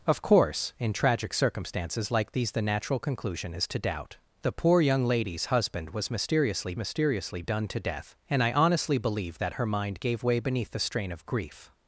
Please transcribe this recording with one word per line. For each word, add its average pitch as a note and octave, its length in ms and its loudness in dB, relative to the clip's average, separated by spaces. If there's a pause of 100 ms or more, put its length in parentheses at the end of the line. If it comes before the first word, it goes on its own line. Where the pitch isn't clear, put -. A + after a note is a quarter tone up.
"Of D3+ 140 2
course, C#3 580 4
in A2+ 140 0
tragic A#2 400 2
circumstances G2+ 760 -2
like A2 220 0
these A#2+ 200 -2
the A2+ 100 -2
natural G#2+ 380 0
conclusion F#2+ 540 -4
is E2+ 140 -4
to - 120 -4
doubt. E2 380 -4 (240)
The B2 100 0
poor E3+ 300 4
young C3+ 240 4
lady's A2+ 400 0
husband E2+ 460 0
was G#2 180 -4
mysteriously A2+ 680 0
mysteriously G#2+ 640 -2
done G#2+ 280 -2
to - 120 -4
death, D#2 340 -6 (140)
and C3+ 140 2
I A#2 100 2
honestly D3+ 460 2
believe G#2+ 400 -2
that F2+ 160 -2
her B2 100 -2
mind G#2 360 -2
gave A#2+ 220 -2
way A#2+ 160 2
beneath B2 340 -2
the - 60 -6
strain G2+ 320 -4
of E2+ 140 -8
grief. - 460 -6 (160)